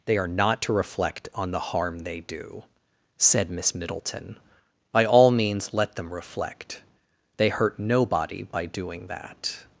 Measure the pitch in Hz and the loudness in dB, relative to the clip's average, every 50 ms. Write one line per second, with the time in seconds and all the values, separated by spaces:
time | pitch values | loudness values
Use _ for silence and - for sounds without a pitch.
0 | _ - 110 101 92 85 90 92 101 107 - - - - 110 101 90 - - - | _ 2 2 2 2 0 2 2 4 4 2 0 0 0 2 0 0 -2 -2 -2
1 | 90 82 - - - - - - 95 90 90 85 - - - 87 87 87 85 85 | -2 -2 -2 -6 -14 -10 -8 -6 -4 -2 -2 -4 -4 -2 -2 -2 -2 -2 -4 -8
2 | 82 87 85 85 82 - 82 78 82 - - 107 - _ _ _ _ _ _ _ | -8 -8 -10 -10 -10 -10 -10 -10 -10 -12 -14 -16 -18 _ _ _ _ _ _ _
3 | _ _ _ _ - - - 120 95 82 90 87 87 - - 90 85 82 85 85 | _ _ _ _ 4 4 4 4 2 0 -4 -2 -2 -2 -2 -2 -6 -6 -6 -6
4 | _ - - - 82 - 104 - _ _ _ _ _ _ _ _ _ _ - 113 | _ -8 -8 -8 -12 -14 -16 -16 _ _ _ _ _ _ _ _ _ _ 2 2
5 | 113 107 117 123 127 127 123 117 110 104 104 101 - - - 107 107 - - - | 4 8 10 10 10 10 8 4 2 0 -2 -4 -6 -4 0 -2 -2 0 -2 -10
6 | 87 82 87 87 - - - 98 87 - - _ - - - - - _ _ _ | -8 -8 -10 -10 -12 -10 -6 -6 -6 -6 -8 _ -16 -16 -16 -16 -16 _ _ _
7 | _ _ _ _ _ _ _ - 110 104 - - 113 104 - - 104 107 120 127 | _ _ _ _ _ _ _ 0 0 2 2 2 0 0 0 -2 -2 0 2 2
8 | 123 - - 80 78 - 92 98 101 - - - 85 87 - 98 90 90 85 85 | 2 2 2 0 0 -2 -6 -12 -10 -6 -6 -6 -6 -4 -6 -8 -6 -6 -8 -10
9 | - 92 90 - - - - _ - - - - - - _ _ | -10 -12 -12 -12 -12 -16 -16 _ -8 -8 -8 -10 -18 -20 _ _